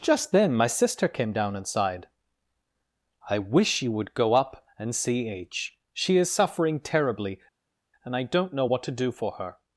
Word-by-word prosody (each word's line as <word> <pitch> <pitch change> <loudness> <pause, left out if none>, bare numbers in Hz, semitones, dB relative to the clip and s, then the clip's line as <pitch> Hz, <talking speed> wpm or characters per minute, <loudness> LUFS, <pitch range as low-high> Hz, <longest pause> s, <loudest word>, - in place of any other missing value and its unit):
Just 300 -2 +2
then 195 -6 +5
my 115 0 +4
sister 235 - +2
came 125 -9 -3
down 105 -2 -2
and 95 -1 -9
sighed: 90 -2 -2 1.2
"I 100 - +1
wish 135 - +3
you 120 - -1
would 110 -2 -5
go 115 -2 +2
up 130 +1 +2
and 115 +3 -5
see 120 0 0
H. 90 -4 -7 0.2
She 185 0 +2
is 180 0 +3
suffering 165 -6 +1
terribly, 105 -11 -1 0.6
and 125 0 -6
I 130 - -1
don't 180 +7 0
know 135 -2 +1
what 125 0 +1
to - - -5
do 125 -1 -2
for - - -5
her." - - -10
125 Hz, 185 wpm, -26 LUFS, 110-170 Hz, 1.2 s, then